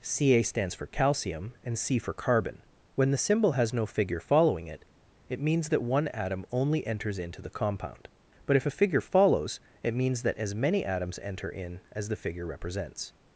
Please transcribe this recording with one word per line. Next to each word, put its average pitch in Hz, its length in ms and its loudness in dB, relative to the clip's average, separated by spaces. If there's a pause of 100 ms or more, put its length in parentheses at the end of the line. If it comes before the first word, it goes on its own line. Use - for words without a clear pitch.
Ca 131 400 4
stands 101 320 -2
for - 140 -10
calcium 113 760 -2
and 117 140 -4
C 127 220 0
for - 140 -4
carbon. 113 500 0 (320)
When 135 160 4
the 139 60 2
symbol 208 360 4
has 123 180 2
no 117 140 0
figure 92 340 -2
following 135 480 4
it, 78 160 -12 (440)
it 127 120 -6
means 156 300 0
that 156 120 2
one 131 280 0
atom 95 420 -4
only 139 340 0
enters 104 320 -4
into 87 240 -8
the - 80 -8
compound; 101 580 -6 (380)
but 139 100 2
if 131 100 2
a 147 40 2
figure 175 320 2
follows, 156 580 2 (220)
it 117 120 -2
means 127 280 0
that 120 160 0
as 104 160 -4
many 147 320 0
atoms 90 340 -4
enter 95 300 -8
in 87 320 -8 (100)
as 104 160 -6
the 107 80 -2
figure 87 300 -6
represents. 87 680 -8 (220)